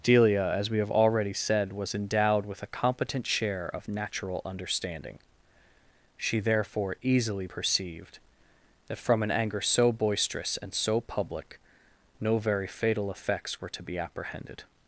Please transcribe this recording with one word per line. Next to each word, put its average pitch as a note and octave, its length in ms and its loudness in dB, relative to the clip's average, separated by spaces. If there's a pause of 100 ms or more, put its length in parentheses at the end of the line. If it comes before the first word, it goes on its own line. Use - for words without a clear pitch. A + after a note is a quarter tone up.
Delia, G#2 540 6
as G#2 120 -2
we A2 100 0
have G#2 120 0
already A2 420 4
said, G#2 400 0
was G2 200 -4
endowed G#2+ 520 2
with G2+ 180 -10
a G2+ 40 -12
competent B2+ 600 -2
share F#2+ 460 -2
of - 140 -8
natural G2+ 580 -4
understanding. F2+ 760 -6 (960)
She - 220 0
therefore G#2+ 640 0
easily A2+ 440 2
perceived, F2+ 720 -4 (720)
that G#2 100 -6
from A2 240 2
an G#2 80 0
anger G#2 300 0
so A#2+ 320 4
boisterous - 680 -2
and G2 120 -10
so A2 280 0
public, - 580 -6 (640)
no A2 180 4
very G#2 280 2
fatal G#2+ 440 0
effects - 500 -4
were F2+ 80 -8
to - 140 -10
be F2 160 -6
apprehended. - 640 -8 (240)